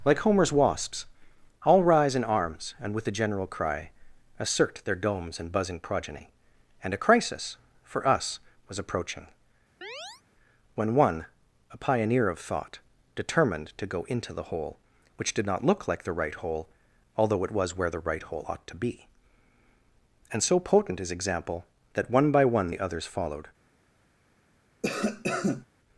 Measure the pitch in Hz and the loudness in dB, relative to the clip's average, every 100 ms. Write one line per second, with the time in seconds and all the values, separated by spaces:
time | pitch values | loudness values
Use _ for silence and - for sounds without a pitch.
0 | 143 156 220 202 165 143 127 80 - - | 4 4 6 6 6 6 4 2 -6 -8
1 | - - - - - _ 151 185 175 160 | -12 -20 -20 -20 -20 _ 6 6 8 6
2 | 143 131 113 107 85 80 - - 113 107 | 4 0 2 2 0 -4 -12 -10 -4 -4
3 | 113 101 107 101 95 - 80 76 80 - | -4 -2 -2 0 -4 -4 -4 -4 -8 -18
4 | - - _ - 110 - 156 - - 90 | -20 -20 _ -8 -4 2 0 0 -4 -2
5 | 104 98 85 - 85 95 92 85 - 95 | 0 -2 -6 -10 -4 -2 -2 -6 -4 -6
6 | 78 73 76 _ _ _ _ _ 92 98 | -4 -14 -16 _ _ _ _ _ -6 0
7 | - 233 - - - - _ _ - - | 4 4 4 -8 -10 -14 _ _ -8 -2
8 | 131 117 - - - _ _ 98 - 95 | 2 2 0 -10 -16 _ _ -10 -4 -4
9 | 85 - - _ _ _ _ _ 392 523 | -4 -10 -14 _ _ _ _ _ -14 -12
10 | 719 988 _ _ _ _ _ - 107 127 | -14 -18 _ _ _ _ _ -4 0 4
11 | 127 82 - _ _ _ _ - - 123 | 2 0 -10 _ _ _ _ -8 -2 0
12 | 110 127 101 80 - 90 - - _ _ | 2 2 2 -2 -6 -6 -6 -18 _ _
13 | _ - - - 135 78 78 - 98 87 | _ -10 -2 2 2 0 -8 -12 -6 -6
14 | - 123 - 85 - 82 76 - _ _ | -4 -6 -6 -10 -6 -6 -6 -10 _ _
15 | _ - - - 101 92 117 202 - 85 | _ -8 -4 -2 -2 0 0 0 -2 -4
16 | - 85 78 - 87 80 80 _ _ _ | -4 -4 -4 -4 -6 -6 -8 _ _ _
17 | _ - 110 101 92 107 92 92 87 82 | _ 0 2 2 0 0 -2 0 -2 -2
18 | 80 80 - 80 - 82 - 87 117 - | -4 -6 -6 -10 -8 -8 -10 -6 -6 -6
19 | - _ _ _ _ _ _ _ _ _ | -18 _ _ _ _ _ _ _ _ _
20 | _ _ _ 110 - 180 180 202 208 92 | _ _ _ -4 2 2 6 4 4 -6
21 | 87 87 95 85 82 87 - _ _ - | -6 -4 -2 -2 -4 -8 -10 _ _ -4
22 | - 127 151 143 135 117 90 - 95 85 | 2 4 6 6 4 4 0 -2 -4 -4
23 | - - 82 73 - _ _ _ _ _ | -6 -6 -4 -6 -12 _ _ _ _ _
24 | _ _ _ _ _ _ _ _ - - | _ _ _ _ _ _ _ _ -6 -2
25 | 214 - - 698 202 - - _ _ | -4 -2 -4 0 0 -2 -8 _ _